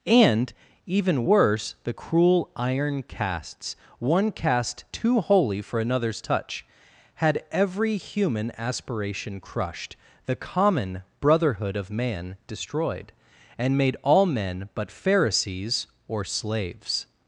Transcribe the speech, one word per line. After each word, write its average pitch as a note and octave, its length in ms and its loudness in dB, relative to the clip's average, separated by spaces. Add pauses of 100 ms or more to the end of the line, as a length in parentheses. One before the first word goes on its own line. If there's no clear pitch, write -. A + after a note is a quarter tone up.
And, D3 460 6 (340)
even F3 420 0
worse, C3+ 500 2 (100)
the A#2+ 80 -4
cruel F3 600 2
iron C3+ 480 -2
castes, - 720 -6 (240)
One F3+ 320 2
caste - 600 -2
too A#3+ 280 2
holy B2+ 420 2
for A#2 180 -2
another's A#2 420 -2
touch, - 460 -4 (500)
Had D#3 360 0
every G3+ 440 0
human B2+ 640 -2
aspiration G#2+ 840 -6
crushed, - 560 -6 (300)
The B2+ 100 0
common A#2+ 680 0 (160)
brotherhood C3+ 560 2
of G2 140 -6
man G2+ 460 -4 (120)
destroyed, G#2+ 640 -6 (460)
And C3 200 2
made C3+ 240 2
all E3+ 240 6
men G2 480 -2
but G#2 160 -4
Pharisees A2 960 0 (220)
or G#2+ 160 -4
slaves. - 800 -4 (220)